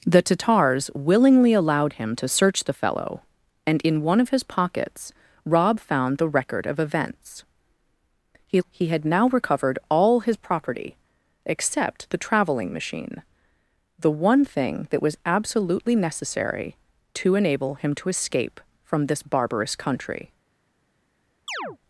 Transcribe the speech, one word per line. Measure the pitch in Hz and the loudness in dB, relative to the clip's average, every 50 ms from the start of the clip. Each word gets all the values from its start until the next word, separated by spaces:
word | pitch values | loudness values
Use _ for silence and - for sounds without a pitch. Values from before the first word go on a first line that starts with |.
| - | 2
The | - 165 180 180 | 6 6 6 6
Tatars | - 185 175 - - 226 202 156 131 127 135 - - - | 4 -2 0 2 2 4 4 4 4 2 0 -4 -6 -10
willingly | 143 139 156 185 226 254 269 262 254 247 240 226 | -4 0 2 4 6 6 8 8 8 6 6 4
allowed | 202 170 156 147 147 147 147 - | 4 2 2 2 2 0 0 -2
him | - 117 110 117 | -4 -6 -6 -4
to | - - | -4 -4
search | 131 - - 190 196 190 - - | -2 2 2 2 2 2 0 -4
the | - - | -6 -4
fellow, | - - 95 - - - - - - _ _ _ _ _ _ _ _ _ | -2 -4 -4 -2 -4 -6 -8 -10 -12 _ _ _ _ _ _ _ _ _
and | 156 160 156 - | 0 0 2 0
in | 165 160 156 | 0 0 0
one | 151 160 180 226 | 0 2 2 2
of | 254 - | 2 2
his | - 262 | 0 -4
pockets | - - - - 180 180 - - - - _ - - - _ _ _ _ _ _ _ | -4 -4 -2 -2 -2 -2 -2 -6 -6 -6 _ -16 -20 -20 _ _ _ _ _ _ _
Rob | 151 160 165 170 208 226 214 | 0 2 2 4 2 0 -2
found | - - 156 135 127 127 139 | -4 -4 -2 -2 0 -2 0
the | - 165 160 | -2 -2 0
Record | 143 135 127 - - 101 85 | 0 -2 -2 -2 -8 -6 -6
of | - 143 156 | -4 -4 -4
Events. | 160 147 156 160 - - - _ _ - - - - _ _ _ _ _ _ _ _ _ _ _ _ _ _ _ _ _ _ _ _ | -4 -2 -2 -4 -4 -6 -10 _ _ -20 -20 -20 -20 _ _ _ _ _ _ _ _ _ _ _ _ _ _ _ _ _ _ _ _
He | _ - 185 180 _ | _ 0 0 0 _
He | _ - 180 | _ -4 -2
had | 160 165 160 151 | 0 0 0 0
now | 156 165 185 233 | 0 2 2 2
recovered | 254 254 247 - - 143 139 - 131 131 - _ _ | 2 2 0 0 0 0 0 0 -2 -2 -4 _ _
all | 151 160 190 220 240 240 | 2 4 4 4 4 2
his | 208 240 220 | 2 -2 -4
property, | - - - 180 160 - - 123 - - - - _ _ _ _ _ _ _ _ _ _ | -4 -4 -4 -4 -4 -2 -6 -6 -6 -10 -12 -16 _ _ _ _ _ _ _ _ _ _
except | - 165 - - - - 302 254 - - _ - _ | -6 -4 -4 -4 -4 -2 -2 -2 -2 -4 _ -8 _
the | - 175 - | -6 -6 -2
traveling | - 226 214 202 165 139 120 95 - - | 0 2 2 2 2 0 -2 -4 -6 -8
machine, | 80 - - - 78 - - - - - _ _ _ _ _ _ _ _ _ _ _ _ _ _ _ | -8 -10 -8 -10 -10 -10 -10 -14 -16 -18 _ _ _ _ _ _ _ _ _ _ _ _ _ _ _
the | - 160 | 0 0
one | 151 151 165 202 247 285 285 | 0 2 2 4 4 4 4
thing | - - 147 131 101 76 - - - | 2 0 -2 -2 -2 -2 -6 -4 -4
that | - - - | -4 0 0
was | 156 156 _ _ | -2 -4 _ _
absolutely | 170 175 208 214 - - 233 196 165 175 - _ 233 240 | 0 0 0 -2 -2 -2 -2 0 0 -2 -2 _ 0 0
necessary | 220 180 156 - - - - - - 104 - - 98 - - - _ _ _ _ _ _ _ _ | 0 0 -2 -4 -8 -10 -6 -4 -4 -4 -4 -4 -6 -8 -10 -14 _ _ _ _ _ _ _ _
to | - - 190 185 | -2 0 2 2
enable | 208 208 165 139 139 135 135 143 | 2 2 2 0 0 -2 -6 -6
him | - - 147 143 | -4 -2 -4 -4
to | - - 185 | -2 -4 -6
escape | 180 - - - - 131 117 - _ - _ _ _ _ _ | -4 -4 -6 -2 -2 -4 -4 -4 _ -18 _ _ _ _ _
from | _ - 151 147 | _ -2 -2 0
this | 135 151 - - | 0 -2 -4 -4
barbarous | - - 135 120 117 123 107 107 - - | -2 0 0 0 0 -2 -4 -4 -4 -6
country. | - - 147 131 123 - - - - - _ _ _ _ _ _ _ _ _ _ _ _ _ _ _ _ _ _ _ _ _ _ _ _ - - - 932 571 339 _ _ | -6 -4 -4 -4 -4 -6 -10 -10 -10 -12 _ _ _ _ _ _ _ _ _ _ _ _ _ _ _ _ _ _ _ _ _ _ _ _ -14 -12 -10 -10 -10 -12 _ _